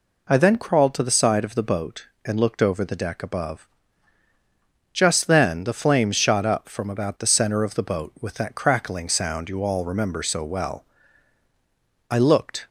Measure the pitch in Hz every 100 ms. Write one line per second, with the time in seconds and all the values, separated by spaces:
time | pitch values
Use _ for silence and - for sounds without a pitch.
0 | _ _ - 135 185 226 - 165 139 -
1 | 127 - 117 107 110 - 110 90 80 -
2 | - _ - 107 117 - 104 95 95 92
3 | 90 82 90 92 80 80 _ _ _ _
4 | _ _ _ _ _ _ _ _ _ -
5 | 185 - - 160 107 82 95 - 151 139
6 | 107 98 - 104 107 101 - - 101 98
7 | 101 - 113 - 110 107 104 - 98 90
8 | 78 - 110 - 107 - 151 120 - 90
9 | 85 - 85 80 82 95 101 95 87 95
10 | 104 82 - 85 78 92 78 - _ _
11 | _ _ _ _ _ _ _ _ _ _
12 | _ 120 131 147 - - -